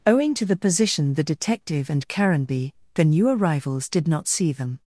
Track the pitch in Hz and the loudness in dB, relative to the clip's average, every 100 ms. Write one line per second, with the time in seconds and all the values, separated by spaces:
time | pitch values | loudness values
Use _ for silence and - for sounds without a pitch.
0 | 214 247 302 285 196 185 202 170 214 - | 4 4 2 -2 -2 0 0 2 0 2
1 | 143 139 151 151 - 226 - 151 135 143 | 0 0 -2 -4 -4 -4 -4 -6 -2 -4
2 | - - 196 156 131 131 131 _ _ - | -4 -2 0 0 -2 -4 -6 _ _ 2
3 | 160 156 240 254 185 147 135 135 - 180 | 4 4 2 2 0 0 -2 -6 -2 -2
4 | 156 151 - - 170 135 127 127 _ _ | 0 -2 -2 -2 -2 -2 -8 -8 _ _